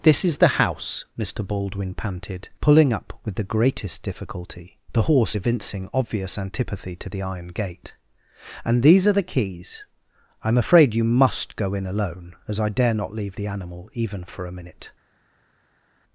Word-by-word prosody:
"This 155 +3 +8
is 165 -5 +5
the - - +4
house," - - +1
Mister 105 - +1
Baldwin 100 -1 -6
panted, 95 -2 -8
pulling 150 -2 +5
up 110 - -7
with 105 -4 -7
the 105 0 -6
greatest 110 -5 +2
difficulty, 90 0 -10
the 115 - +2
horse 125 -7 +4
evincing 105 -2 +2
obvious 110 -8 +2
antipathy 100 -2 -5
to 95 - -9
the 95 +1 -7
iron 90 -2 -8
gate. 90 0 -9 0.7
"And 120 +1 0
these 185 +7 +7
are 205 -1 +3
the 200 - +2
keys. 95 - -4 0.6
I'm 115 +3 +1
afraid 150 -1 +5
you 115 0 -1
must 125 +3 +3
go 100 -2 -3
in 100 -1 -5
alone, 90 -3 -6
as 105 +1 -1
I 105 - 0
dare 120 +2 0
not 105 -1 -5
leave 100 -3 -7
the 105 - -6
animal 90 -3 -9
even 105 -6 -6
for 90 0 -10
a 90 +1 -11
minute." 90 -1 -14
105 Hz, 165 wpm, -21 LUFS, 95-120 Hz, 0.7 s, This